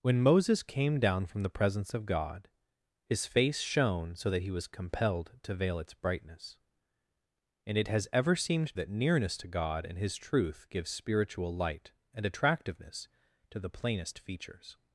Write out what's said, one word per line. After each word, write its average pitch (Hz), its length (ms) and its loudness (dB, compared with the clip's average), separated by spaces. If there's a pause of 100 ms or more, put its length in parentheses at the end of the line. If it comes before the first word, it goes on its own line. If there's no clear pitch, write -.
When 123 200 4
Moses 180 400 6
came 143 360 0
down 98 280 4
from 104 140 -4
the 95 180 -2
presence 101 340 2
of 110 140 -6
God, 85 420 -2 (560)
his - 220 -2
face 131 320 2
shone 90 560 0
so 98 160 -2
that 92 100 0
he 95 80 -4
was 90 160 -4
compelled 90 680 -2 (100)
to 104 100 -6
veil 92 240 0
its 80 160 -8
brightness; - 640 -6 (1080)
and 107 100 0
it 107 100 2
has 107 240 0
ever 139 240 4
seemed 160 400 -2
that 87 180 -4
nearness 120 460 2
to - 100 -12
God 80 360 -2
and - 140 -8
His 98 200 -2
truth - 520 0
gives 90 220 -4
spiritual 101 600 -2
light 82 420 -4 (200)
and 107 140 -4
attractiveness 95 800 -2 (420)
to - 100 -8
the 92 140 -8
plainest 107 460 -4
features. - 580 -14 (160)